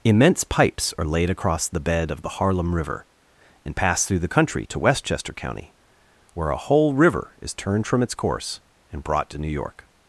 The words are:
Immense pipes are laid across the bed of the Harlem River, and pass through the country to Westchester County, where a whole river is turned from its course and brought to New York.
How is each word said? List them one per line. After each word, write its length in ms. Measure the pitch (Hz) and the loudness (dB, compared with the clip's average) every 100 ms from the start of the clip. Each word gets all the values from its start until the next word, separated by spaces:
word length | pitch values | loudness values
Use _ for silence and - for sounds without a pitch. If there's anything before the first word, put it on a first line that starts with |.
Immense 400 | 117 107 147 160 | 6 6 6 4
pipes 520 | - - 127 - - - | -2 2 2 2 -8 -4
are 80 | |
laid 240 | 80 82 87 | -2 0 0
across 380 | 95 87 82 - | 0 -2 -2 -4
the 120 | 82 | -4
bed 300 | 73 82 78 | -2 -2 -2
of 140 | 73 | -6
the 60 | - | -10
Harlem 440 | - 98 92 85 | -2 0 0 0
River, 320 | 85 73 - - _ _ _ _ _ | -2 -2 -8 -12 _ _ _ _ _
and 120 | 78 | -10
pass 280 | 78 95 87 | 0 0 0
through 140 | - 92 | 0 0
the 100 | 85 | 2
country 380 | - 160 - | 2 2 -2
to 140 | 53 73 | -6 0
Westchester 520 | 98 143 - 80 - | 2 2 -2 -6 -6
County, 440 | 80 - 52 - _ _ _ _ _ _ | -8 -8 -8 -14 _ _ _ _ _ _
where 160 | 87 78 | -4 -2
a 80 | 69 | -2
whole 380 | - 147 151 | 2 4 4
river 400 | 135 165 107 - _ | 4 4 4 -6 _
is 140 | - | -14
turned 320 | - 101 104 | -8 -2 -2
from 160 | 110 123 | 2 0
its 140 | 123 | 0
course 460 | - 95 64 - - _ _ _ | -2 -4 -4 -6 -14 _ _ _
and 100 | 71 | -12
brought 260 | 71 76 - | -2 -2 -2
to 80 | 73 | -6
New 120 | 78 | -4
York. 400 | 73 50 - - _ | -4 -6 -12 -20 _